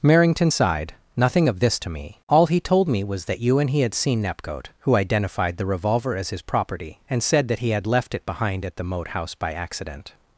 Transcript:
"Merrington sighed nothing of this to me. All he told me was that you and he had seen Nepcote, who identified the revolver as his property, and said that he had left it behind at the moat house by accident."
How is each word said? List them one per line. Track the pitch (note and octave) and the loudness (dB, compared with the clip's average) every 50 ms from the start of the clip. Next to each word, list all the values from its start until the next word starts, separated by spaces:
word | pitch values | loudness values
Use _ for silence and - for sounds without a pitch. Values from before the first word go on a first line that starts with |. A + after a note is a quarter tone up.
| - | 6
"Merrington | C#3+ D#3 E3 E3+ E3+ E3 - E3+ E3 | 6 6 8 6 4 4 2 2 0
sighed | - - B2+ F#2 D#2+ D#2 D2+ - - _ _ _ _ | 2 2 2 2 2 -2 -4 -8 -12 _ _ _ _
nothing | A#2+ B2 B2+ - F3+ E3 C3+ | 0 0 2 4 4 2 2
of | G2 F2+ | 2 2
this | B2 A#2 - - | 0 0 0 -2
to | - F#2 | -6 -8
me. | D#2+ D2 C#2+ D2+ - _ _ - | -8 -8 -10 -12 -16 _ _ 2
All | C#3+ D#3 E3+ | 4 4 6
he | D3 E3+ F3 | 4 2 0
told | _ - F#3 F#3+ F#3+ | _ 2 2 2 4
me | E3+ B2 G2 G2 | 2 0 0 0
was | G2+ G2+ F#2 E2+ | -2 -4 -6 -4
that | - G2 F#2+ | -6 -4 0
you | A#2 A#2+ B2+ C#3 | 2 2 2 2
and | D3 C3 | 2 0
he | B2 D3 | 2 0
had | C3 A2 - | 0 0 -2
seen | - - C#3 B2 A2+ | -2 -2 0 0 0
Nepcote, | G#2 F#2 E2+ - - D#2+ D2+ C2 - - _ _ | -2 -2 -4 -6 -8 -10 -10 -10 -10 -16 _ _
who | - C#3 B2 | 2 2 4
identified | G#2 G2 F2+ A2 G#2+ G2+ F#2 - - F#2+ F2 E2+ | 4 4 2 0 0 0 -2 -2 -2 -2 -2 -2
the | F2+ G2+ | -2 -2
revolver | F#2+ G2 F2 F2+ G#2 A2 A#2+ A#2 C3+ A2 | -2 -2 0 0 0 0 0 0 -2 -4
as | F#2+ F#2 - | -4 -4 -6
his | G#2 F2 | -8 -10
property, | - - - A2+ G2 - F#2+ E2 E2+ D#2 - _ _ _ | -6 -2 -2 -2 -2 -2 -6 -10 -10 -12 -14 _ _ _
and | C3+ A#2+ | -4 -2
said | - - - D3 C#3 A2+ | 0 2 2 0 2 0
that | A#2 - | -2 -2
he | B2 A#2 | 0 -2
had | G#2+ G#2 F#2+ | -2 -2 0
left | A2 A#2+ B2+ - - - | 0 0 0 0 -2 -8
it | - _ | -6 _
behind | - F2 - A2+ G#2 F#2+ F#2 F#2+ | -8 -4 -2 -2 -2 -2 -4 -6
at | F#2 _ | -8 _
the | - F2+ | -6 -6
moat | F2+ F#2 F2+ E2 - | -4 -4 -4 -6 -6
house | - F#2 E2 E2 - | -6 -6 -6 -6 -6
by | _ E2+ E2 | _ -6 -6
accident." | D#2 E2+ F2 - - - - D#2 C#2+ C#2+ - - - _ _ _ _ | -4 -6 -8 -8 -8 -10 -10 -10 -12 -12 -16 -18 -20 _ _ _ _